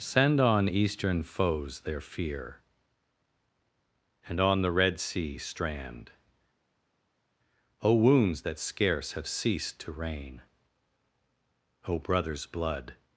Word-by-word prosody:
Send 135 +2 +4
on 110 -5 +5
Eastern 100 -2 0
foes 80 -5 -2
Their 75 -2 -6
fear, 75 -5 -8 1.7
and 85 - -5
on 95 0 +4
the 90 - +2
Red 95 -1 +3
Sea 80 -6 -4
strand! 70 -7 -7 1.7
O 105 +2 +5
wounds 115 - +5
that - - -6
scarce - - 0
have - - -8
ceased - - -2
to 80 - -9
rain! 75 -6 -9 1.5
O 85 -2 -1
brother's 80 -3 -2
blood! 80 -7 -5
85 Hz, 105 wpm, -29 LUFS, 75-100 Hz, 1.7 s, on